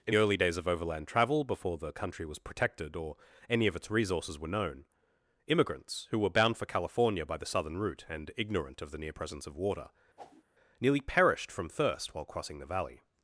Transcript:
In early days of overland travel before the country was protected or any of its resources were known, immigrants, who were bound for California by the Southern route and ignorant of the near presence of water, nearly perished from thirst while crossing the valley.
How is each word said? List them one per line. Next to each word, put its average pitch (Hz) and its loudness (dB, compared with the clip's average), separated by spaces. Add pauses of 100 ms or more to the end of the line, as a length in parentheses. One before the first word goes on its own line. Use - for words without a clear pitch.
In 110 4
early 104 6
days 87 4
of 87 -2
overland 82 -2
travel 131 4
before 98 -2
the 76 -6
country 90 -6
was 76 -10
protected - -4
or 80 -6 (320)
any 117 4
of 95 4
its - -8
resources 90 0
were 78 -8
known, 82 -4 (640)
immigrants, - 0
who 113 0
were 101 4
bound 113 6
for - -6
California 95 0
by 80 -4
the 73 -8
Southern 80 -2
route 98 -4
and 78 -8
ignorant 101 -4
of 76 -10
the 78 -10
near 78 -6
presence 78 -8
of 73 -12
water, 92 -2 (920)
nearly 139 4
perished - 2
from 85 -6
thirst - -2
while 76 -6
crossing 78 -8
the 69 -12
valley. 78 -4 (220)